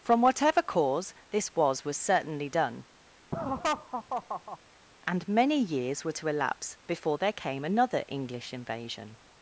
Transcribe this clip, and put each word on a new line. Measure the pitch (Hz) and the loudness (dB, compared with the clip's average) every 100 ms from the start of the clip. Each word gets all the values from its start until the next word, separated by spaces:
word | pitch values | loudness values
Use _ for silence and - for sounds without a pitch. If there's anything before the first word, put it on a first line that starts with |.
From | - 233 | 4 6
whatever | 247 - 302 330 | 6 6 4 4
cause, | - 180 143 143 190 - - | 2 2 2 2 -4 -14 -4
this | 214 - | -4 -2
was | - 147 131 | 2 4 2
was | 147 | -4
certainly | 143 - 180 151 147 143 | -4 2 2 2 -6 -2
done, | 165 135 120 - - - - - 339 302 - 320 294 - 247 - 247 - 196 - 190 - - - - - | 0 0 -2 -16 -20 -20 -20 -8 -6 -4 -2 0 -2 -4 -10 -6 -8 -6 -10 -10 -16 -18 -20 -20 -8 -4
and | 180 - | -4 0
many | 214 262 302 | 2 4 2
years | 202 143 123 143 | 2 0 -2 -2
were | 165 151 | -6 -4
to | 156 | -2
elapse | 147 131 - - - - | 0 -2 -4 -8 -14 -8
before | 175 160 147 | -4 -2 0
there | 196 | -2
came | - 147 135 | -2 -6 -4
another | 147 214 247 147 - | 0 2 2 0 -4
English | 139 127 123 - | -6 -6 -8 -8
invasion. | 127 120 113 117 - 107 110 - - | -10 -8 -8 -8 -12 -12 -18 -20 -20